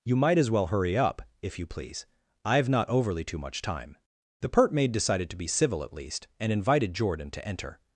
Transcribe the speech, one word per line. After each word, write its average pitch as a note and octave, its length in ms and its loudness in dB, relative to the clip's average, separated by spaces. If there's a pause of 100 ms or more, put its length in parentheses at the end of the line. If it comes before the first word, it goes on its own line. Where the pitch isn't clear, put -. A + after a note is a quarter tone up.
You B2 100 2
might D3+ 220 4
as C#3 120 4
well G#2 180 2
hurry F#2 300 2
up, A#2+ 240 0 (200)
if - 180 -8
you E2+ 80 -6
please, - 380 -10 (400)
I've B2 240 2
not B2 200 2
overly G#2+ 340 2
too E2 140 -6
much C#2 240 -8
time." C#2+ 360 -6 (440)
The C3 80 -4
pert A#3 240 4
maid C#3 180 2
decided F#2+ 380 0
to F2+ 60 -10
be F2 120 -8
civil G#2 360 0
at - 100 -10
least, - 340 -10 (120)
and A2 120 0
invited G#2+ 440 2
Jordan E2 360 0
to - 160 -8
enter. D2+ 320 -8 (160)